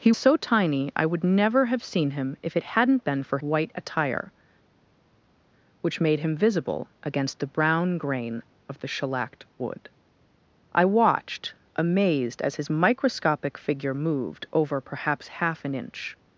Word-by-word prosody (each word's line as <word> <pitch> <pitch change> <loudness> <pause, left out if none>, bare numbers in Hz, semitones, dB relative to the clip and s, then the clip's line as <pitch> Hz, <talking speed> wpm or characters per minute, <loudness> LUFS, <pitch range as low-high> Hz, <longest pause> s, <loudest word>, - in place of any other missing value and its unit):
He 230 - +7
so 265 +6 +6
tiny 155 - +1
I - - +4
would 170 +2 -2
never 210 +8 +5
have 250 0 -1
seen 155 -7 0
him 135 0 -4
if 165 +1 -2
it 170 - -5
hadn't 250 +2 +5
been 140 -1 0
for 140 +1 -2
white 155 +2 0
attire, - - -2 1.5
which - - -2
made 155 -2 +3
him 155 -1 -2
visible 210 -3 +1 0.2
against 140 -2 -3
the 145 - -2
brown 160 +5 +2
grain 125 -6 -4 0.3
of 140 - -11
the 130 - -8
shellacked 130 -4 -4
wood. - - -8 0.8
I 175 +2 +6
watched, 225 +4 +2 0.2
amazed 165 -8 +1
as 140 - -1
his 150 +1 -6
microscopic 160 - +2
figure 140 -2 -3
moved 145 -2 -3
over 150 -3 +1
perhaps 145 +2 -4
half 165 -3 -2
an 140 - -3
inch. 130 - -8
155 Hz, 150 wpm, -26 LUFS, 140-180 Hz, 1.5 s, He